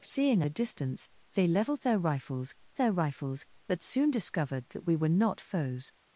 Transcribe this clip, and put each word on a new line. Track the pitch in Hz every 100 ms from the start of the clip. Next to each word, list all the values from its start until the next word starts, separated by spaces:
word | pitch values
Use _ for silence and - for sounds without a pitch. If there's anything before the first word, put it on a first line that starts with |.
Seeing | - - 277 214
the | 151
distance, | 151 233 - 135 - - - _
they | - 180
leveled | 170 226 294
their | 262 214
rifles | 165 139 - 131 127 - -
their | - 240
rifles, | 180 156 - 139 135 - - -
but | 180
soon | - 262 294
discovered | 240 - 170 143 131 -
that | - 175
we | 160
were | 156
not | 175 220 -
foes. | - 175 135 127 - _ _